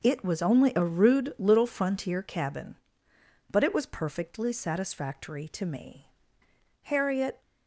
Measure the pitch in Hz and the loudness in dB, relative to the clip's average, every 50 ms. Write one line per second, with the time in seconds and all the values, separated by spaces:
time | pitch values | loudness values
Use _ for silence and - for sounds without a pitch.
0 | - 233 302 - - 185 165 - 175 180 233 254 269 262 - - 175 170 165 170 | 4 2 2 2 0 -2 -2 0 2 4 6 6 6 4 4 2 0 0 2 6
1 | 202 240 262 277 247 294 - - 185 196 220 226 240 240 - - 196 185 202 190 | 6 6 6 4 0 -4 -6 -2 4 4 4 4 4 0 -2 -4 -2 -2 -2 -4
2 | - 185 175 185 202 - - - 147 139 143 139 - - - _ _ _ _ _ | -4 -4 -6 -6 -6 -6 -6 -4 -4 -4 -6 -8 -12 -12 -18 _ _ _ _ _
3 | _ _ _ _ _ _ _ _ _ _ - 208 226 - - 302 - - - - | _ _ _ _ _ _ _ _ _ _ 2 2 2 4 2 -2 -4 -4 -6 -6
4 | 165 151 - - 170 - - - 220 240 233 - - 170 156 175 190 - - - | -6 -4 -4 -6 -8 -8 -6 -4 -4 -4 -4 -4 -4 -4 -4 -4 -4 -6 -6 -8
5 | 151 135 139 _ - - 156 143 151 156 - - 202 170 147 - - - - 139 | -6 -8 -8 _ -12 -12 -10 -10 -10 -12 -8 -6 -6 -4 -6 -8 -10 -16 -20 -20
6 | _ _ _ _ _ _ _ _ _ _ _ _ _ _ _ _ _ - 294 277 | _ _ _ _ _ _ _ _ _ _ _ _ _ _ _ _ _ -4 -2 0
7 | 277 277 269 262 262 269 - _ _ _ _ _ _ | 0 0 0 0 -2 -2 -4 _ _ _ _ _ _